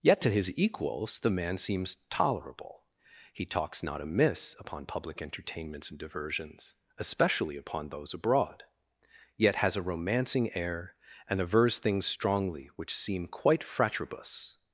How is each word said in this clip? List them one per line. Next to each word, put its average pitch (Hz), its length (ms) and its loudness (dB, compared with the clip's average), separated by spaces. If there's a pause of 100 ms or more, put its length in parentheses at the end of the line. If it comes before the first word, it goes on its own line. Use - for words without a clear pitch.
Yet 185 200 6
to 120 100 4
his 98 260 2
equals 92 600 0
the 117 100 2
man 90 300 0
seems 92 380 -2 (120)
tolerable: - 720 -2 (500)
he - 140 -6
talks - 380 -2
not 71 180 -4
amiss 90 580 2
upon 73 280 -8
public 78 340 -6
entertainments 78 720 -8
and 73 80 -14
diversions, 78 760 -6 (240)
especially 90 600 0
upon 76 320 -6
those 73 240 -8
abroad: 110 500 0 (720)
yet 104 200 6
has 92 200 2
a 98 60 -2
romancing 104 760 0
air, 87 400 -4 (340)
and 95 120 2
avers 110 380 6
things 98 260 0
strongly 95 720 0
which - 180 -4
seem 90 320 -2
quite - 340 2
fratribus. - 1000 -4 (140)